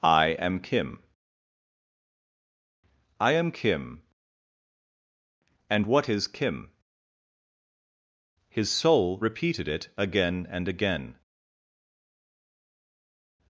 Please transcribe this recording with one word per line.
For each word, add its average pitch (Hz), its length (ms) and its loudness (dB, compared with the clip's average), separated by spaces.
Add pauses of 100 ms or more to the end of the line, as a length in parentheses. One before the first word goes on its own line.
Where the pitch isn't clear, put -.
"I 80 260 6 (100)
am 90 220 -2
Kim. 90 360 -4 (2250)
I 120 140 2
am 165 180 0
Kim. 73 500 -2 (1700)
And 107 160 2
what 131 240 2
is 104 180 0
Kim?" 80 460 -6 (1800)
His 104 220 -2
soul 104 520 2
repeated 110 480 -2
it 78 180 -6 (100)
again 90 520 0
and 90 180 -4
again. 87 480 -4 (2250)